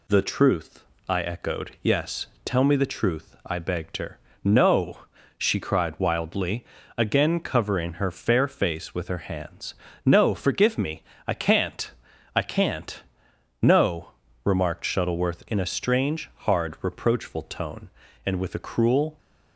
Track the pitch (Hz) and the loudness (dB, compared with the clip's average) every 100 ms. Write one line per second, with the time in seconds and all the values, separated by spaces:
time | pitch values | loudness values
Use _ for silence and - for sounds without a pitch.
0 | _ 101 - - 143 87 - - _ _ | _ 2 2 2 4 4 -4 -20 _ _
1 | - 90 87 87 85 82 90 - 113 92 | -4 -2 -2 -6 -6 -4 -8 -4 0 0
2 | 82 - - _ - 127 139 143 131 - | -2 -10 -12 _ -2 2 4 2 0 0
3 | 101 80 - - - 87 85 87 80 - | 0 0 -8 -20 -6 -4 -2 -4 -6 -10
4 | 85 - _ _ 101 113 185 127 87 - | -10 -12 _ _ 2 4 6 2 0 -8
5 | - _ - _ - 101 - 95 85 - | -20 _ -20 _ -4 -4 0 0 0 0
6 | 90 85 82 101 90 113 - - - - | 0 0 -2 -4 -2 -4 -8 -20 -14 -4
7 | 110 139 156 170 - 127 107 95 85 82 | 0 2 2 0 0 0 0 -2 -2 -2
8 | 98 - - 120 139 - 90 80 - 90 | -4 -4 0 0 0 -2 -2 -2 -6 -8
9 | 87 87 - 78 76 - - - - - | -6 -6 -6 -10 -10 -14 -16 -16 -20 -2
10 | 127 190 151 98 143 113 214 214 82 78 | 4 4 4 2 -2 2 2 2 -4 -6
11 | _ - - - - 208 87 - - - | _ -10 -6 -2 2 2 0 -8 -14 -14
12 | _ _ _ 107 - - 175 80 - - | _ _ _ -2 0 0 0 -2 -10 -18
13 | _ _ _ _ _ _ 123 185 110 85 | _ _ _ _ _ _ 4 6 4 -2
14 | - _ _ _ 101 92 90 82 - - | -12 _ _ _ 0 2 2 -2 -4 -2
15 | 87 85 87 80 - 104 90 - - 127 | 0 0 -2 -4 -4 -4 -2 -4 0 0
16 | 139 156 - _ - 90 82 - 92 - | 0 -4 -10 _ 0 0 0 -4 -6 -2
17 | 117 120 - 80 76 - 80 - 95 _ | 0 0 -4 -10 -10 -8 -8 -8 -16 _
18 | - _ - 90 90 - - - 117 131 | -20 _ -4 -2 -2 -6 -4 0 2 2
19 | 156 - _ _ _ | -2 -8 _ _ _